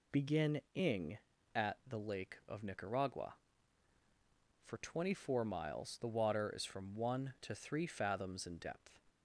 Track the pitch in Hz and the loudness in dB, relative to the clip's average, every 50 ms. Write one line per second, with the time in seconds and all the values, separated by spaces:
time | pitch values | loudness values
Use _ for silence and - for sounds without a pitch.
0 | _ _ - 143 139 135 147 156 156 151 151 143 - _ _ 139 185 165 113 95 | _ _ 2 2 4 6 4 6 6 4 2 0 -2 _ _ 2 4 4 4 2
1 | 82 76 101 - - _ _ _ _ _ _ 117 107 104 - - _ 131 123 110 | 0 -2 -6 -8 -12 _ _ _ _ _ _ 2 2 2 0 -4 _ -6 -6 -4
2 | 104 107 101 95 95 - - - - - - 107 107 98 92 - 95 95 113 131 | -2 -2 -2 -2 -4 -6 -10 -16 -10 -8 -8 -6 -4 -6 -6 -6 -6 -2 0 2
3 | 139 131 - - 50 - - - _ _ _ _ _ _ _ _ _ _ _ _ | 2 0 0 -4 -6 -6 -8 -16 _ _ _ _ _ _ _ _ _ _ _ _
4 | _ _ _ _ _ _ _ _ _ _ _ _ _ - - - - - - 160 | _ _ _ _ _ _ _ _ _ _ _ _ _ -10 -10 -8 -8 -4 -2 0
5 | 175 190 202 - - - 131 120 113 107 92 85 80 78 62 60 - - - - | 2 2 0 0 0 2 2 4 4 2 0 0 -2 -2 -4 -4 -6 -6 -6 -4
6 | - 117 110 113 110 107 104 107 107 101 - - - - - 98 95 98 101 110 | -4 -2 2 4 4 4 4 4 2 0 -2 -4 -6 -6 -6 -8 -8 -6 -4 0
7 | 113 120 127 131 135 139 120 - - - 107 - - - 147 151 175 165 - - | 0 2 2 0 -2 -4 -8 -10 -8 -8 -8 -8 -4 -2 0 0 0 -2 -2 0
8 | 107 101 98 95 98 92 92 92 - 90 85 82 - 87 - - _ - - - | 0 0 2 0 -2 -4 -4 -6 -6 -6 -8 -6 -6 -8 -8 -8 _ -20 -20 -20
9 | _ - _ _ | _ -20 _ _